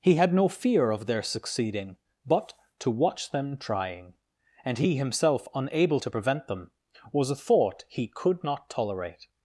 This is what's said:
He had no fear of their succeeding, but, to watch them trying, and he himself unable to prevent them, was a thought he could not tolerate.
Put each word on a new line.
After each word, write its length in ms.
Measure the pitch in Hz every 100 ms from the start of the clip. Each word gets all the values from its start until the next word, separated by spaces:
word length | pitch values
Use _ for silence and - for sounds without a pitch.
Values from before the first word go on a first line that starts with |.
He 140 | 185
had 180 | 160 180
no 140 | 185 190
fear 420 | - 247 214 120
of 160 | 107
their 160 | 107 113
succeeding, 760 | - 113 - - 113 101 98 92 _ _
but, 280 | 123 165 - - _ _
to 100 | 135
watch 400 | 113 165 - -
them 280 | 143 139 139
trying, 580 | - 101 92 90 90 _ _ _ _ _
and 140 | 131 113
he 180 | 185 139
himself 500 | 135 - 160 135 -
unable 460 | 135 131 156 170 143
to 120 | -
prevent 400 | 113 107 147 -
them, 240 | 95 90 _ _ - -
was 180 | 147 135
a 60 | 139
thought 480 | - 226 104 - -
he 180 | - 113
could 380 | - 185 180
not 240 | 147 143 _
tolerate. 580 | - 107 95 87 82 - _